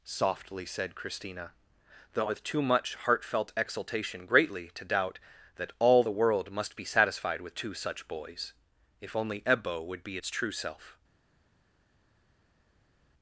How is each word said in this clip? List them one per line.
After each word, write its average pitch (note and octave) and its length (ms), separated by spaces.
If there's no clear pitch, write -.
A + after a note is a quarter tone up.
softly F#2+ 600
said F2+ 300
Christina, F2+ 560
though A2 160
with G#2 160
too D3+ 180
much B2+ 340
heartfelt - 600
exultation G#2+ 680
greatly G2+ 480
to - 100
doubt F#2+ 360
that F2+ 240
all B2 240
the A#2 100
world G2+ 400
must G2+ 240
be F#2+ 100
satisfied F#2+ 560
with F2 140
two G#2 180
such - 340
boys, D#2+ 460
if G2+ 140
only G#2+ 260
Ebbo F2+ 440
would F2+ 180
be F#2+ 140
its F2+ 160
true A2 220
self. - 460